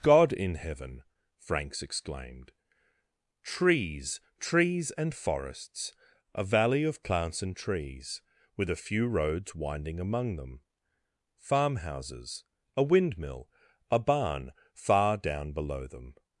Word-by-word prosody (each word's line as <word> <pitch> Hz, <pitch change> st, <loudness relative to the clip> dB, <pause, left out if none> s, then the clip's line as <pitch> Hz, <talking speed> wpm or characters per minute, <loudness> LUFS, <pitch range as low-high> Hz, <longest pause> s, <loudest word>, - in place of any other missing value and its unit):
"God 155 Hz, +1 st, +9 dB
in 95 Hz, -2 st, -2 dB
heaven!" 65 Hz, -6 st, -10 dB, 0.3 s
Franks 70 Hz, -1 st, -3 dB
exclaimed. 65 Hz, -1 st, -8 dB, 0.9 s
Trees, 90 Hz, -, +2 dB, 0.2 s
trees 170 Hz, -1 st, +3 dB
and 155 Hz, 0 st, -2 dB
forests. 70 Hz, -, -5 dB, 0.4 s
A 105 Hz, -, -2 dB
valley 115 Hz, +8 st, +4 dB
of 155 Hz, -1 st, -1 dB
plants 85 Hz, 0 st, -1 dB
and 95 Hz, -2 st, -5 dB
trees, 70 Hz, -10 st, -5 dB, 0.3 s
with -, -, -1 dB
a -, -, +1 dB
few 110 Hz, +3 st, 0 dB
roads 85 Hz, -4 st, -1 dB
winding 75 Hz, +1 st, -6 dB
among 110 Hz, +2 st, -2 dB
them. 65 Hz, -3 st, -13 dB, 0.7 s
Farmhouses. 75 Hz, -, -2 dB, 0.3 s
A 135 Hz, -, +6 dB
windmill. 140 Hz, -, +2 dB, 0.4 s
A 115 Hz, -, +5 dB
barn, 80 Hz, -, +1 dB, 0.2 s
far 105 Hz, +2 st, +4 dB
down 75 Hz, -6 st, -4 dB
below 70 Hz, -3 st, -5 dB
them. 60 Hz, 0 st, -16 dB
85 Hz, 115 wpm, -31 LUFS, -, 0.9 s, God